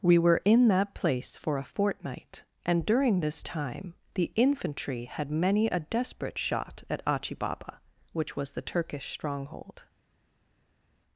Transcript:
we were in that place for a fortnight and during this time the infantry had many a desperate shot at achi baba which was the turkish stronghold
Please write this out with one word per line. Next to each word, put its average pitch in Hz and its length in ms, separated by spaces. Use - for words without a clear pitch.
we 175 160
were 170 280
in 240 240
that 196 240
place 127 440
for 147 200
a 135 60
fortnight - 800
and 170 200
during 233 340
this 151 240
time 156 520
the 180 200
infantry 151 720
had 143 260
many 196 360
a - 140
desperate - 560
shot - 520
at - 160
achi - 300
baba - 440
which - 220
was 139 180
the 139 80
turkish - 500
stronghold - 720